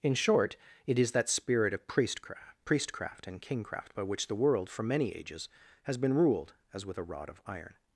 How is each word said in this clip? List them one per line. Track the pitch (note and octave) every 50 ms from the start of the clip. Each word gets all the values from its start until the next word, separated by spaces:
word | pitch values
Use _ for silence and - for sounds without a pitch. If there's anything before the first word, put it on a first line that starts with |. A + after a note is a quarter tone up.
| -
In | C#3+ C3
short, | - - - G#3+ - A2+ F#2+ - _ - - - - _
it | - B2+
is | A#2+ B2 A#2
that | - B2 A2+ -
spirit | - - _ - B2 A#2 A2 G2+ F#2+
of | F#2 _
priestcraft | - - - B2 G2+ - - - - - - - - - _ _
priestcraft | - D3+ C#3+ - - - - F2 - - - -
and | - F#2 F#2
kingcraft, | - - C#3 A#2+ G#2+ - - - - - -
by | - G2
which | F#2+ G2+ - -
the | - G#2+
world, | G#2 B2+ D3 C3+ G2+ F#2 -
for | - - A2
many | A2+ C3+ D#3 C#3 G2 -
ages, | E2 D#2+ - D#2 D#2+ - - _ - - - - _ _
has | - C3
been | B2 C3 C3+ C3
ruled | D3+ F3 D3+ A2 E2 C#2+ - - _ _ _ -
as | G2 F#2+
with | G2 F#2
a | F#2+ F2
rod | E2+ E2 C#2+ D2
of | - F2 - _
iron. | - G2 F2 - - - _ _ _ _